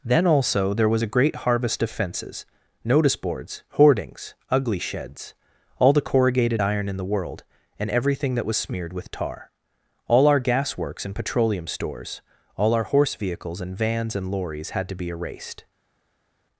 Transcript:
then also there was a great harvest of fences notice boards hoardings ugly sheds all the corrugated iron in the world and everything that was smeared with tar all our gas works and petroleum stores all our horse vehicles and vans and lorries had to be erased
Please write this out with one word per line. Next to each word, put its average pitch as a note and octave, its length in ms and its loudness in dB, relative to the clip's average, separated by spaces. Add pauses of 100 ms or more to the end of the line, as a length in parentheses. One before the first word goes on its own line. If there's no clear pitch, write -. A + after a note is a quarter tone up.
then C3+ 220 2
also B2+ 480 2
there A2 160 4
was A2+ 140 2
a A2 140 -4
great C3 220 2
harvest A#2+ 440 0
of A2+ 80 0
fences - 560 -6 (380)
notice C#3 320 4
boards D2+ 480 -6 (100)
hoardings B2 600 4 (160)
ugly A#2+ 300 0
sheds - 540 -10 (440)
all C3 160 6
the D3 80 4
corrugated B2+ 600 2
iron G2+ 280 0
in F#2+ 100 -4
the F#2 80 -4
world F2+ 380 -4 (360)
and G#2+ 100 -4
everything C3 460 0
that A#2+ 100 -2
was G#2+ 120 -2
smeared F2 380 -6
with F2+ 180 -8
tar - 400 -8 (560)
all C3 200 6
our C#3+ 120 4
gas B2 380 -2
works D#2+ 280 -6
and G2 100 -6
petroleum A2 520 0
stores C2+ 540 -8 (360)
all A2 160 2
our A2+ 120 0
horse C#3+ 300 2
vehicles F2+ 460 -4
and F#2 160 -6
vans A2+ 380 -2
and F#2 160 -2
lorries E2 400 -4
had F#2 180 -4
to G2 60 -4
be F2+ 140 -6
erased E2+ 560 -8 (960)